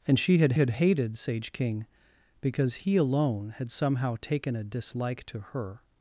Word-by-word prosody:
And 135 -2 +6
she 180 +4 +5
had 150 -5 +6
had 140 -5 +4
hated 130 - +2
Sage 115 -2 -3
King 110 -4 -3 0.6
because 135 +4 -1
he 195 0 +4
alone 130 - +1
had 125 -3 -6
somehow 130 -2 0
taken 140 -4 -2
a 110 - -5
dislike 125 +3 -5
to 115 - -10
her. 115 -5 -7
125 Hz, 170 wpm, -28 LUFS, 115-140 Hz, 0.6 s, And